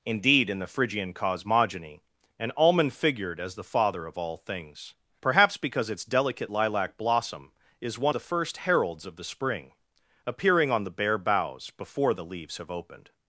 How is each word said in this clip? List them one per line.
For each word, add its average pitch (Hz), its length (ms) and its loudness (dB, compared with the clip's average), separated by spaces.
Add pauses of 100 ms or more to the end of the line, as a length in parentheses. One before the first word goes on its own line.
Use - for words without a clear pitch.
Indeed 113 440 2
in 98 100 -2
the 90 80 -6
Phrygian 104 460 -2
cosmogony 95 880 0 (380)
an 117 180 -4
almond 160 340 4
figured 101 480 -2
as 90 140 -6
the 101 100 -10
father 92 440 0
of 80 100 -10
all 82 180 -4
things, 80 600 -12 (260)
perhaps 185 360 4
because 123 340 0
its 98 120 -6
delicate 127 460 0
lilac 104 480 0
blossom 110 560 -2 (300)
is 117 180 -6
one 147 160 2
the 160 60 -2
first 170 380 -4
heralds 107 480 0
of 85 120 -12
the 90 60 -14
spring, 90 500 -6 (520)
appearing 160 460 2
on 110 140 2
the 92 60 -6
bare 104 280 0
boughs 87 580 -2
before 127 380 -2
the 90 100 -8
leaves 85 320 -10
have 82 140 -12
opened. 85 400 -12 (180)